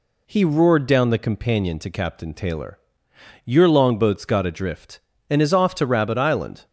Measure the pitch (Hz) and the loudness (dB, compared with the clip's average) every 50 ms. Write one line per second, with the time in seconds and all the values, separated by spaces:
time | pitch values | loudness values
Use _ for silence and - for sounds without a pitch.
0 | _ _ _ _ _ _ - 214 196 160 147 156 170 170 170 156 135 120 139 127 | _ _ _ _ _ _ -2 0 0 2 2 2 4 4 4 2 2 2 2 2
1 | 123 120 117 110 - 120 107 - - 123 117 107 98 87 80 78 - 95 - - | 2 2 0 -2 -2 -4 -6 -4 -2 -2 -2 0 0 -2 -4 -6 -8 -10 -8 -6
2 | 92 82 - - 87 82 76 - - 90 80 78 64 50 - _ _ _ _ _ | -6 -6 -8 -10 -12 -12 -10 -8 -6 -6 -6 -6 -8 -12 -14 _ _ _ _ _
3 | _ _ _ _ - - - _ _ 117 120 156 185 175 156 143 131 127 117 98 | _ _ _ _ -20 -20 -20 _ _ 0 4 4 4 6 6 4 4 4 2 2
4 | 113 107 98 - - - 113 101 92 90 80 - 95 90 78 - - _ - _ | 0 0 0 -2 -4 -2 -2 -2 -2 -4 -6 -6 -6 -6 -6 -8 -14 _ -20 _
5 | _ _ _ _ _ _ 147 147 151 143 185 185 185 180 - - 151 123 123 110 | _ _ _ _ _ _ 0 0 2 2 2 2 0 0 -2 -4 -2 0 0 -2
6 | 107 101 110 120 135 156 147 101 73 53 50 - _ _ | 0 -2 -2 -2 -2 -2 -2 -4 -6 -10 -14 -18 _ _